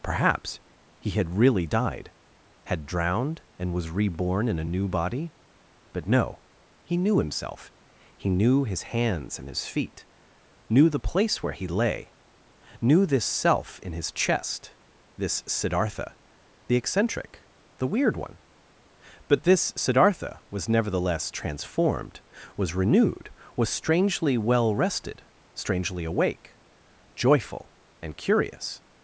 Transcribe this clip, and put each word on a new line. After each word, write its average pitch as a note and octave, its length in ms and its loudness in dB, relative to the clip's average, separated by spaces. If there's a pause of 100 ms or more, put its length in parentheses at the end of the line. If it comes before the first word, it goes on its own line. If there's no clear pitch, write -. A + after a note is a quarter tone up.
Perhaps, - 580 -2 (400)
he G#2+ 120 -2
had F2 260 0
really A2 280 6
died, D#2+ 460 -2 (540)
had D#2+ 200 -4
drowned F#2 560 -2 (160)
and F2+ 160 -2
was E2+ 180 -2
reborn F#2 560 0
in F2 120 0
a D#2+ 60 -2
new F#2 240 -2
body? F#2 440 -4 (600)
But E2+ 140 -6
no, G#2+ 360 0 (400)
he F3 160 -2
knew F#3+ 200 2
himself, - 540 -4 (440)
he - 140 -2
knew A#2+ 340 4
his G2+ 200 -4
hands G2+ 560 -2
and C2+ 80 -10
his - 180 -8
feet, - 400 -6 (600)
knew C#3+ 220 8
the C#3+ 100 0
place - 420 -2
where - 120 -4
he - 140 -6
lay, E2+ 460 -2 (680)
knew D#3 240 6
this C#3 200 2
self - 540 -2
in E2+ 140 -8
his E2+ 180 -6
chest, - 640 -4 (420)
this F#2+ 280 -4
Siddhartha, - 680 -2 (520)
the B2 80 4
eccentric, - 680 -2 (340)
the B2+ 100 -2
weird G#3 280 2
one, - 240 -8 (880)
but C#3 160 4
this F#3 320 4
Siddhartha - 720 2
was G2+ 180 -6
nevertheless F#2 640 0
transformed, D2+ 920 -4 (340)
was F2 200 -2
renewed, B2 540 2 (260)
was A#2 140 0
strangely E3 680 0
well A2+ 380 2
rested, - 480 -4 (300)
strangely F2+ 500 -4
awake, G2+ 540 -4 (580)
joyful - 580 0 (280)
and D#2 140 -8
curious. - 680 -2 (220)